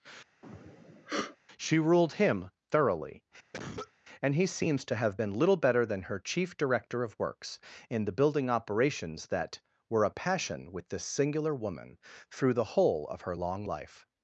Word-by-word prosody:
She 155 - +2
ruled 170 +3 +5
him' 95 - +2 0.2
thoroughly, - - +1 1.0
and 140 +1 +2
he 185 +4 +4
seems 155 -6 0
to 125 - -1
have 110 -4 0
been 105 -2 -2
little 175 - +5
better 120 -8 +4
than 100 -4 -4
her 100 +1 -6
chief 175 - -2
director 125 -4 0
of 115 -4 -6
works - - -5 0.3
in 110 -2 -1
the 105 - -4
building 145 -1 +3
operations 110 - 0
that - - -4 0.3
were 110 -2 +3
a - - +2
passion 175 - -3
with - - -11
this - - -5
singular 150 +2 0
woman 90 - -7 0.3
through 130 -2 +2
the 120 - -1
whole - - +4
of - - -9
her 90 -1 -5
long 90 +3 -4
life. 100 - -9
120 Hz, 155 wpm, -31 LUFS, 100-155 Hz, 1.0 s, ruled